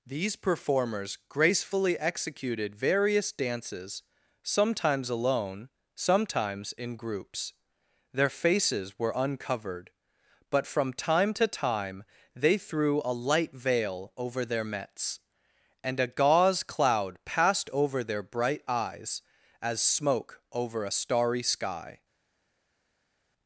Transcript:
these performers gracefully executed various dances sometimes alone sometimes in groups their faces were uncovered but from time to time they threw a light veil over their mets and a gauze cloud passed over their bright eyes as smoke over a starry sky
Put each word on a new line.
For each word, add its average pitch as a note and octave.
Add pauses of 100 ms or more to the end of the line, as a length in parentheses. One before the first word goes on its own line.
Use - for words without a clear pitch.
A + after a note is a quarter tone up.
these D#3+
performers B2+ (120)
gracefully F3+
executed B2
various G3
dances A#2 (400)
sometimes D3+
alone A#2 (240)
sometimes A2+
in A#2+
groups A2 (580)
their C3+
faces C3+
were A2+
uncovered A#2 (580)
but C#3
from C3+
time F#3
to A#3
time G2+ (320)
they D#3
threw D3+
a B2
light C#3
veil A2+
over B2
their A2+
mets - (640)
and C3
a B2+
gauze E3+
cloud G#2+
passed F3+
over C3+
their G#2+
bright A#2+
eyes G2+ (400)
as A#2
smoke - (100)
over A#2
a G2
starry A#2+
sky - (1500)